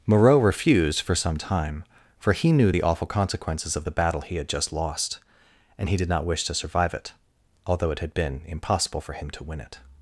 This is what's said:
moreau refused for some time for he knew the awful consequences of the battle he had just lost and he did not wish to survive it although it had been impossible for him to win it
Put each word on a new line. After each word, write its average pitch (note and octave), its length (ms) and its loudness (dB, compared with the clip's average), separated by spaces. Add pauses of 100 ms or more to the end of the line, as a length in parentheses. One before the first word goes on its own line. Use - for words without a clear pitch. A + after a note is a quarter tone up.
moreau A2 320 8
refused G2 640 4
for - 140 0
some E2 220 -2
time D#2 460 -4 (340)
for - 160 2
he E3 180 2
knew B2+ 200 6
the F2+ 120 2
awful E2+ 260 0
consequences E2 680 -4
of D2+ 100 -6
the D#2+ 60 -4
battle E2 300 0
he F2 160 -8
had D2+ 120 -6
just - 240 -4
lost D#2 460 -4 (600)
and F2+ 100 -2
he F#2+ 80 2
did F2 120 0
not E2 160 0
wish E2+ 200 -2
to E2+ 100 -6
survive F2 400 0
it - 180 -10 (540)
although F2 240 0
it D2 100 -4
had D#2+ 140 -6
been C#2+ 320 -2
impossible E2 540 -2
for - 120 -14
him D2 180 -8
to - 140 -14
win D2+ 160 -10
it - 180 -18 (240)